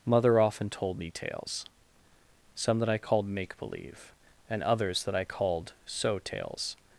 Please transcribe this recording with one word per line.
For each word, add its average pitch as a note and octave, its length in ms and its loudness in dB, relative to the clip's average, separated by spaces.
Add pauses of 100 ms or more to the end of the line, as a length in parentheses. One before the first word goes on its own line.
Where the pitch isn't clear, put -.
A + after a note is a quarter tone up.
Mother A#2+ 340 6
often G#2+ 300 4
told F#2+ 280 -4
me E2+ 160 -8
tales, - 520 -8 (880)
some A2+ 240 2
that A2+ 100 2
I A2 80 2
called G#2+ 300 2
"make G2 320 -6
believe," - 400 -10 (500)
and G#2+ 140 -2
others G#2 400 0
that G2 120 -2
I F#2+ 100 0
called F2 480 -2 (120)
"so G#2+ 380 -2
tales." - 540 -8 (220)